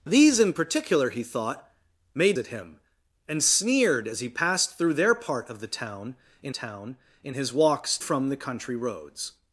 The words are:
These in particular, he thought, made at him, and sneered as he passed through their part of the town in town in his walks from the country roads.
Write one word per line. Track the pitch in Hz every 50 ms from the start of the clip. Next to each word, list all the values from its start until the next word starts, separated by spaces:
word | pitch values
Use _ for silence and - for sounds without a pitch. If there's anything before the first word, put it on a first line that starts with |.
| _
These | 151 196 277 302 302 262 220
in | 226 190 147
particular, | 165 160 - - 311 - - 190 147 131 117
he | 101 120 113
thought, | - - 123 110 113 139 - - _ _ _ _ _ _ _ _ _ _
made | 135 175 202 196
at | 127 107 -
him, | 123 107 90 82 78 _ _ _ _ _ _ _ _ _ _ -
and | 156 156
sneered | 139 - - - 185 233 262 269 247 196 143 117 107 113
as | 113 113
he | 123 120
passed | - - 165 175 185 175 - - - -
through | 170 170 151
their | 143 180 226 233
part | 233 - - 143 120 - -
of | 113 101
the | 110 110
town | - - 120 110 101 98 101 123 135 _ _ _ _ _
in | - 143
town | 123 - 123 113 104 101 101 117 131 _ _ _ _ _ -
in | 143 127
his | 139 139 113
walks | 117 143 156 156 175 170 - - - -
from | - - 160 135 135 135
the | 139
country | 135 - 135 123 113 - - 123
roads. | 117 120 120 104 82 76 73 _ - - - _ _ _ _